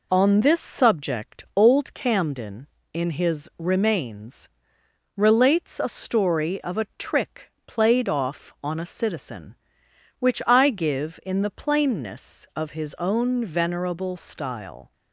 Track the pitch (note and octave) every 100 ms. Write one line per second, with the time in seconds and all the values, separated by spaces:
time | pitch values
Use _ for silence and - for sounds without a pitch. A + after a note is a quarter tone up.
0 | _ F#3 G3+ G3+ B3+ E4 - - B3 E3
1 | C#3 A#2 - - - - A3+ C4+ C#4 -
2 | B3 G#3+ D#3+ C3 G#2+ G2+ C#3+ _ _ E3+
3 | F3 D3 F3 D#3 - - E3+ F#3 G#3+ G#3
4 | B2 G#2 A2 - - _ _ _ _ _
5 | _ - G#3 A3+ C4 E4 - - A#3+ -
6 | - A#3 F#3+ D#3+ D#3 F#3+ E3 F#3 G#3+ _
7 | - D4 F3+ - - _ - - A3 B3
8 | G#3 D3 C3 - - _ C#3+ D#3+ E3+ -
9 | A3+ E3+ - G2+ D#2+ - _ _ _ _
10 | _ _ B3+ - - B3 C#4+ G#3 D#3+ C3+
11 | D3+ - F#3 F#3+ G#3 - - D4 C#4+ G3
12 | G#2+ A#2 - - - - D#3 D#3+ D3+ -
13 | F3 A3+ B3 B3 G#3+ D#3 E3+ F3 F3+ E3+
14 | F#3 F3+ - - C3+ A#2 F#2+ B1+ - _
15 | _